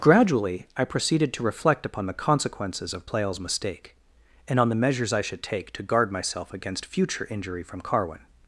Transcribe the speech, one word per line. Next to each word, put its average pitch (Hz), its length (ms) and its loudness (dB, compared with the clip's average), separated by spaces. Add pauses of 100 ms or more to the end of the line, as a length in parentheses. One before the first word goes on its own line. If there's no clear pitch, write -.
Gradually 143 640 6 (100)
I 131 80 0
proceeded 147 500 0
to - 100 -6
reflect 135 420 2
upon 107 220 -4
the 92 60 -6
consequences 101 800 -2
of 92 140 -10
Pleyel's 101 340 -2
mistake, - 600 -6 (500)
and 131 100 2
on 120 120 6
the 113 60 2
measures 123 360 2
I 110 100 2
should 95 220 -6
take - 300 -6
to - 100 -10
guard 113 260 2
myself 90 440 -6
against 95 320 -8
future - 440 -2
injury 90 340 -6
from 92 180 -12
Carwin. 95 400 -2 (260)